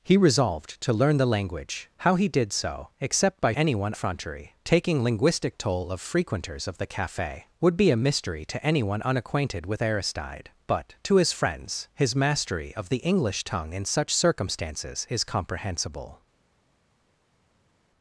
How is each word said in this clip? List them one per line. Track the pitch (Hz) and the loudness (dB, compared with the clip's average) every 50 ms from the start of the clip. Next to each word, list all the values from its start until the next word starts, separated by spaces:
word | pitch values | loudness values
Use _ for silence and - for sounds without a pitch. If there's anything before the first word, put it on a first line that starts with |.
| _ | _
He | - 180 | 6 6
resolved | 202 190 156 117 143 127 101 82 78 - - - _ | 8 8 6 6 4 2 2 0 -4 -8 -14 -14 _
to | - - 117 | -2 0 2
learn | 107 131 151 151 | 4 4 4 4
the | 139 131 | 4 2
language. | 123 113 101 98 90 90 76 69 - - - - _ _ _ | 2 2 0 -2 -4 -6 -8 -8 -8 -10 -10 -10 _ _ _
How | - 175 185 | 2 4 4
he | 175 208 180 | 4 2 2
did | - 143 117 101 | 2 0 0 2
so, | - - - 82 71 71 - - _ _ | -2 -4 -4 -4 -6 -6 -10 -14 _ _
except | 139 127 - - - 196 - _ | -4 -2 2 2 2 2 2 _
by | - 120 110 | 0 2 2
anyone | 139 156 165 120 101 98 104 | 2 2 2 2 2 0 -2
effrontery, | 107 - - 101 87 - - - - 71 71 - _ _ | -2 -2 -4 -4 -4 -4 -8 -10 -10 -10 -14 -18 _ _
taking | _ - 165 170 - - 165 139 | _ 4 4 4 4 2 2 2
linguistic | 113 120 120 98 123 170 165 - - 127 _ - | 2 2 2 4 4 2 2 2 -4 -6 _ -4
toll | - 107 92 90 90 87 | -2 -2 0 -2 -2 -4
of | 92 90 | -6 -8
frequenters | - - - 175 175 - 113 92 - - 90 73 - 101 | -6 -2 -2 -2 0 0 -4 -4 -4 -8 -10 -8 -8 -8
of | 87 - | -4 -6
the | 98 | -6
café, | - - - 92 82 - - 90 73 67 71 - _ _ _ | -6 -4 -6 -4 -4 -4 -4 -4 -4 -6 -10 -16 _ _ _
would | 160 180 170 | 2 2 4
be | 175 208 180 | 6 4 4
a | 127 | 6
mystery | 110 127 139 147 - - - 82 76 78 | 4 2 2 0 0 -4 -6 -8 -8 -8
to | - - 131 - | -8 -8 -4 -2
anyone | 151 165 151 110 98 101 107 | 0 0 2 0 0 -2 -2
unacquainted | - 127 131 127 - - - 147 143 127 - 90 80 | -2 -2 -2 -2 -2 -2 -2 -2 -2 -2 -4 -6 -4
with | 90 107 - | -4 -2 -2
Aristide. | 120 110 110 101 95 - - - 73 67 71 - - - _ _ _ - | 0 0 0 -2 -2 -4 -6 -6 -8 -8 -12 -14 -16 -20 _ _ _ -2
But | 104 85 - - - _ _ | -2 -2 -2 -8 -20 _ _
to | - 202 | 4 4
his | 190 170 - | 4 6 4
friends | - - 143 101 78 65 67 - - - - _ _ | 0 0 -2 -2 -2 -6 -8 -8 -8 -10 -10 _ _
his | - 147 120 113 | 0 0 0 2
mastery | 135 135 143 147 143 - - 95 82 73 71 - | 0 2 2 0 -2 -2 -4 -4 -6 -6 -8 -10
of | - 98 - | -10 -4 -2
the | 135 120 | -4 -2
English | - 165 196 190 135 101 92 - | 0 0 2 2 2 0 -2 -4
tongue | - - - 90 78 78 | -6 -4 -4 -4 -4 -4
in | 85 98 101 | -6 -6 -4
such | - - 156 147 - - | -2 0 -2 0 0 0
circumstances | - - 170 160 - 104 95 - - - 80 76 - - 67 64 - - - | 2 2 2 2 2 -2 -4 -4 -6 -6 -8 -8 -10 -10 -8 -8 -10 -6 -4
is | 127 104 - | -4 -4 -4
comprehensible. | - - 107 85 - 92 85 - 101 87 - - 82 73 73 64 - - - _ _ _ _ _ _ _ _ _ _ _ _ _ _ _ _ _ _ _ _ _ _ _ _ _ _ _ _ _ _ _ _ _ _ _ _ | -2 -2 -2 -2 -2 -6 -4 -4 -4 -4 -4 -6 -6 -8 -10 -12 -12 -16 -20 _ _ _ _ _ _ _ _ _ _ _ _ _ _ _ _ _ _ _ _ _ _ _ _ _ _ _ _ _ _ _ _ _ _ _ _